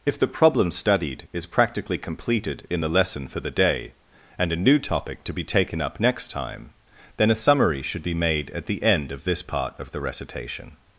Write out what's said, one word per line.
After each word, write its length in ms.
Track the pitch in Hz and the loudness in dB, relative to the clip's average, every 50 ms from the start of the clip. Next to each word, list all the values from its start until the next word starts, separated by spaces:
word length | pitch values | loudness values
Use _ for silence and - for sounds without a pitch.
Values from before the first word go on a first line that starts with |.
| _ | _
If 140 | 143 - | -2 0
the 100 | - 135 | 0 -2
problem 440 | 123 - - 165 160 143 123 98 87 | -2 2 6 6 6 6 6 2 2
studied 560 | 87 - - 107 101 90 82 69 65 - - - | 0 0 2 2 2 4 2 -4 -6 -8 -12 -8
is 140 | - 87 82 | -6 -6 -6
practically 540 | - - - 120 110 - 107 95 - 92 87 | 0 2 2 2 2 0 -8 -4 -4 -4 -4
completed 640 | - - 80 - - - 120 110 - 80 71 - - - | -4 -8 -8 -6 -2 -2 -2 0 0 -4 -6 -6 -6 -4
in 100 | 87 85 | -2 -2
the 80 | 80 | 0
lesson 400 | 78 82 92 92 - - 73 67 | 2 2 2 2 2 -2 -6 -8
for 140 | 64 - - | -6 -8 -6
the 100 | 69 73 | -6 -4
day, 420 | - - 95 87 71 62 57 55 _ _ _ _ _ - _ _ - | 0 2 2 2 2 -2 -6 -12 _ _ _ _ _ -20 _ _ -4
and 140 | - 90 85 | -4 -2 0
a 40 | 82 | 0
new 240 | 85 92 123 143 147 | 4 4 4 4 4
topic 460 | - - 92 71 - - 65 - _ | 2 0 -2 -2 -2 -4 -10 -8 _
to 80 | - 78 | -6 -6
be 100 | - 80 | -6 -4
taken 380 | - - 101 92 - - 80 | 0 2 2 2 2 -2 -4
up 180 | 76 67 - - | -4 -4 -2 0
next 300 | 104 123 123 - - - | 0 0 2 0 -6 -6
time, 400 | - 71 65 57 52 52 57 65 _ _ _ _ _ - - - - | -4 -6 -6 -6 -8 -12 -14 -18 _ _ _ _ _ -20 -20 -20 0
then 120 | - 110 110 | 2 2 4
a 60 | 113 | 4
summary 460 | - - 147 143 143 120 90 73 69 | 4 4 4 4 6 4 2 2 -2
should 200 | 69 - - 87 | -4 -6 -6 -4
be 120 | 76 90 85 | -2 -2 0
made 360 | 85 85 82 78 76 76 - | 0 2 2 0 0 -2 -4
at 140 | - 85 80 | -8 -8 -4
the 160 | - 104 - | -4 -4 0
end 300 | - 110 98 78 71 67 | 4 4 4 4 0 -4
of 140 | 69 69 - | -8 -4 -2
this 160 | 90 87 - | 0 0 0
part 360 | - - - 69 65 60 - | -2 -2 -4 -2 -2 -4 -6
of 140 | - 73 - | -10 -12 -8
the 80 | - 78 | -6 -6
recitation. 760 | 69 65 - - 69 65 - 65 60 58 - - 58 - - _ _ _ _ | -6 -4 -6 -6 -10 -8 -10 -10 -8 -8 -10 -10 -12 -16 -18 _ _ _ _